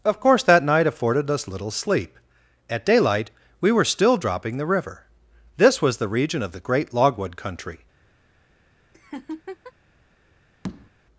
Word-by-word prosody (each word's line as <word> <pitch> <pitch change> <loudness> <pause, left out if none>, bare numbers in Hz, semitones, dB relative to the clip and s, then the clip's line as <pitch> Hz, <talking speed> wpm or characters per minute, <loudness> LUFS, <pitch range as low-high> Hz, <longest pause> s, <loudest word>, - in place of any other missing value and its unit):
Of 215 0 -1
course 265 -3 +4
that 175 -2 +6
night 155 +3 +3
afforded 140 +1 -2
us 145 -6 -3
little 95 +2 -9
sleep. 110 - -3 0.5
At - - -6
daylight 105 +1 +2 0.3
we 190 +4 +2
were 215 -4 +3
still 245 +6 +3
dropping 100 - -5
the 145 - -5
river. 190 +1 -4 0.5
This - - +5
was 130 -6 +1
the 115 - -4
region 140 - -2
of 95 - -7
the 95 - -13
great 125 - -3
logwood 110 -8 0
country. 90 -5 -12
135 Hz, 135 wpm, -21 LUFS, 105-165 Hz, 0.5 s, that